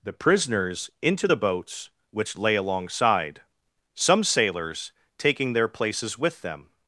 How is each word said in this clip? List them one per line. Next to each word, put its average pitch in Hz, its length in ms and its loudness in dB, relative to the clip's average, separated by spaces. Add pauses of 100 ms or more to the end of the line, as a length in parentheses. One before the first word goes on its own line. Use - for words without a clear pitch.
The 101 100 -8
prisoners 120 760 0 (140)
into 180 240 2
the 185 100 4
boats 95 560 -2 (220)
which 107 240 -4
lay 107 180 2
alongside, 95 840 0 (540)
some 208 280 2
sailors 87 720 -2 (240)
taking 135 380 0
their 113 140 2
places 110 480 -6
with 156 240 -4
them. 73 280 -12 (180)